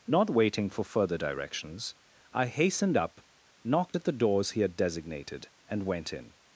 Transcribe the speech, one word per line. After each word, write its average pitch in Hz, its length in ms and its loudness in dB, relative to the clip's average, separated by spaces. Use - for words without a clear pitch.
Not 185 220 4
waiting 110 400 4
for - 140 -4
further 90 340 0
directions, 76 800 -6
I 123 140 0
hastened 170 500 2
up, 82 240 -2
knocked 165 340 0
at 175 100 -4
the 175 80 0
doors 104 380 2
he 110 100 -2
had 92 160 0
designated, 80 720 -6
and 104 160 -4
went 87 280 -4
in. 62 200 -12